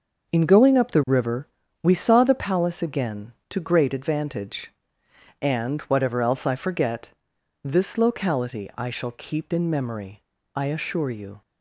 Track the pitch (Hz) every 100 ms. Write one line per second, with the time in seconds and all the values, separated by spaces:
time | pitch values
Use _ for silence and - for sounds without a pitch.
0 | _ _ _ 165 165 196 269 262 233 156
1 | 131 131 117 120 - _ _ _ 170 180
2 | - 233 254 262 190 185 175 170 165 139
3 | 120 104 107 _ _ 190 160 175 135 131
4 | 131 147 147 113 101 - - _ _ _
5 | _ _ _ _ 139 123 117 147 - 135
6 | 131 123 120 131 143 127 185 175 127 117
7 | - _ _ _ _ _ 139 160 190 -
8 | 233 233 190 139 123 113 98 - 123 -
9 | 123 - - 156 - 170 170 151 123 113
10 | 95 107 _ _ _ 139 139 156 - 175
11 | 139 110 98 104 _ _